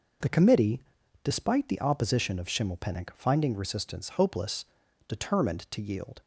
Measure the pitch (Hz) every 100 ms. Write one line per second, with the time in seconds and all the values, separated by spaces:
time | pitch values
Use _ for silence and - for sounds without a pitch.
0 | _ _ - - 202 233 107 120 _ _
1 | _ _ - - - 262 - - 139 143
2 | 113 123 - 92 90 - 104 87 - 90
3 | 87 - 127 147 147 101 98 107 - 92
4 | - - 196 - 95 - - _ _ _
5 | - 110 - 202 117 82 - - 104 95
6 | - -